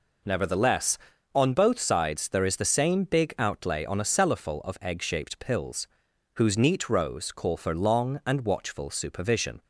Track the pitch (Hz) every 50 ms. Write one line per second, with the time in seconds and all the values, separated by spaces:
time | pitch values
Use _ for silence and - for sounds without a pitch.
0 | _ _ _ _ _ 104 95 90 98 82 92 92 117 127 104 78 - - - -
1 | - - _ _ _ _ _ 139 135 131 127 180 202 226 247 - - - 107 85
2 | 80 78 78 - - - - 95 95 95 - - 104 - - - 143 170 180 196
3 | 190 - - 165 165 147 - - 120 104 92 _ - 90 78 78 78 - 98 101
4 | 104 - - - 190 170 - - - - 73 73 - 92 92 - - 92 87 85
5 | - - 90 78 71 - - _ - - 123 95 69 64 60 - - _ _ _
6 | _ _ _ _ _ _ _ - 117 110 98 110 117 156 190 185 - - 113 92
7 | 80 67 60 73 - - - - - 92 82 - - 90 80 82 95 107 113 120
8 | 123 127 139 147 _ 123 135 143 120 104 92 - - - - - 71 71 - -
9 | - 73 - - 90 110 117 104 - 65 57 - _